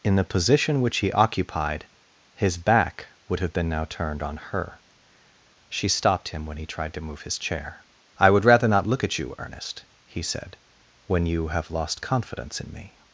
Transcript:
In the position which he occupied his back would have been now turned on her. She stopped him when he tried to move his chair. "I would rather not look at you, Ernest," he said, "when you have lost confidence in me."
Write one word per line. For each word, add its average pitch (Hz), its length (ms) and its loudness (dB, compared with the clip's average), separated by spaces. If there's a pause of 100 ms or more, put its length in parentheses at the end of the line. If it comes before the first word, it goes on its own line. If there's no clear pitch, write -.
In 98 120 4
the 98 80 4
position 127 580 2
which 120 160 0
he 95 140 0
occupied 80 720 0 (480)
his 90 240 0
back 107 500 2 (200)
would 90 120 -2
have 87 140 -4
been 85 160 0
now 78 160 -2
turned 76 380 -4
on 73 140 -6
her. - 440 -6 (880)
She - 200 -4
stopped - 420 2
him 78 160 -6
when 76 120 -8
he 78 80 -8
tried 80 280 -8
to 82 60 -8
move 78 220 -10
his - 160 -8
chair. - 460 -8 (340)
"I 95 120 8
would 101 140 6
rather 120 240 8
not 98 200 4
look 117 160 0
at 95 140 -4
you, 65 200 -6
Ernest," - 460 -12 (220)
he - 160 -8
said, - 340 -8 (500)
"when 87 200 2
you 82 220 0
have 80 220 -4
lost 80 320 -4
confidence - 580 -4
in - 120 -12
me." 87 240 -14 (180)